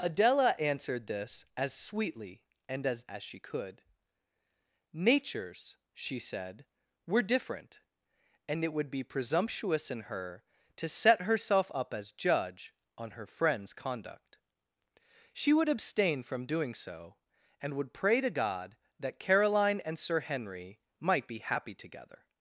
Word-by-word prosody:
Adela 235 - +5
answered 140 -5 -1
this 100 0 -4
as 135 0 0
sweetly 130 - -2 0.2
and 135 +1 -3
as 120 -2 -2
as - - -10
she - - -9
could. - - -9 1.1
Natures, 240 - +1 0.2
she 130 - -5
said, 95 +2 -6 0.4
were 220 +8 +3
different, 250 +5 -2 0.7
and 155 +2 -2
it 165 -1 -1
would 150 -2 -2
be 135 -1 -4
presumptuous 155 - 0
in 115 -3 -6
her 95 -2 -8 0.3
to 165 - -4
set 220 +5 +8
herself 200 -2 +3
up 130 -2 -4
as 105 0 -6
judge - - 0 0.2
on 115 -2 -9
her 110 -2 -12
friend's 140 -12 0
conduct. 125 -7 -9 0.9
She 295 0 +4
would 315 0 +5
abstain 190 - +2
from 125 0 -7
doing 155 -6 -1
so, 85 -5 -7 0.4
and 140 0 -5
would 140 -2 -5
pray 225 +7 +3
to 260 - 0
God 95 +3 -3 0.2
that 135 - -6
Caroline 205 0 +4
and 160 0 -3
Sir 160 0 +2
Henry 100 - -7 0.2
might 170 -6 +2
be 115 -2 -8
happy - - -4
together. - - -16
145 Hz, 140 wpm, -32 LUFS, 115-195 Hz, 1.1 s, set